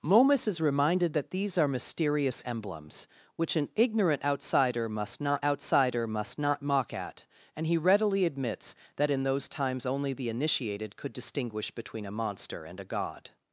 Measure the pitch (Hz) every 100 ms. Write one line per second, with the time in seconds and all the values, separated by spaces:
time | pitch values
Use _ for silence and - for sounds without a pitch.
0 | 147 208 269 285 - 175 156 139 147 180
1 | 170 147 - 190 202 180 147 131 - -
2 | 151 147 135 - 123 117 104 80 76 -
3 | - - _ - 165 160 147 - 233 214
4 | 180 139 143 143 - 151 127 117 113 107
5 | 104 - 143 143 147 143 - 151 127 120
6 | 113 110 107 - 147 143 143 139 127 101
7 | 90 - - _ - - 160 170 160 202
8 | 214 196 175 139 127 95 - - - -
9 | 147 135 135 135 - - 131 127 127 139
10 | 143 131 120 113 156 - 113 101 107 -
11 | 139 120 - - 123 104 107 - - 113
12 | 101 107 110 98 - 90 78 90 98 107
13 | 90 80 - _ _